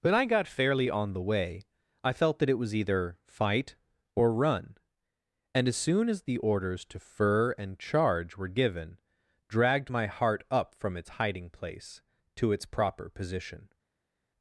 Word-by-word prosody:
When 175 +5 +5
I 250 +4 +6
got 220 -7 +3
fairly 130 -3 +2
on 105 -3 -2
the 95 - -5
way 95 -2 -1 0.4
I 130 - +3
felt 155 +3 +2
that 150 - +3
it 135 - +5
was 120 -3 -3
either 95 -5 -1
fight 110 +5 -1 0.4
or 115 -1 +5
run, 145 +7 0 0.7
and 130 -1 +3
as 125 - +1
soon 205 +9 +3
as 205 -5 -2
the 125 -4 -2
orders 95 -4 -1
to - - -14
fur 105 +3 +2
and 100 -4 -8
charge 85 - +1
were 95 -1 -6
given, 90 -5 -1 0.5
dragged 125 +4 +3
my 120 -4 0
heart 105 +1 0
up - - 0
from 95 -4 -5
its 85 - -11
hiding 95 -5 -3
place 80 - -12 0.4
to 115 -3 +2
its 100 - -2
proper - - -2
position. 95 -1 -9
110 Hz, 165 wpm, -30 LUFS, 95-130 Hz, 0.7 s, I